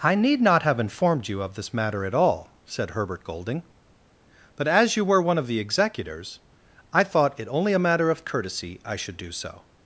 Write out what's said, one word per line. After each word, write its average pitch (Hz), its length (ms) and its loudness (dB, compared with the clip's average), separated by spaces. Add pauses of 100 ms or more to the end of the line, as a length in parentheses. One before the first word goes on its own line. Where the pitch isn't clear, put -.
I 165 120 2
need 254 260 2
not 185 220 6
have 139 160 2
informed 135 480 0
you 98 140 -4
of 98 140 -6
this - 180 -10
matter 107 320 -2
at 95 80 -4
all," 135 520 0
said - 260 -6
Herbert 95 320 -4
Golding, 98 400 -6 (920)
"but 147 120 -2
as 214 300 4
you 208 80 0
were 190 160 4
one 170 160 2
of 139 100 -2
the 117 120 0
executors 104 800 -4 (520)
I 175 120 4
thought 151 360 2
it 110 80 -8
only 175 260 0
a 190 60 2
matter 170 300 2
of 160 160 -2
courtesy 92 580 -6
I 107 120 -4
should 95 200 -8
do 87 160 -12
so. - 320 -12 (220)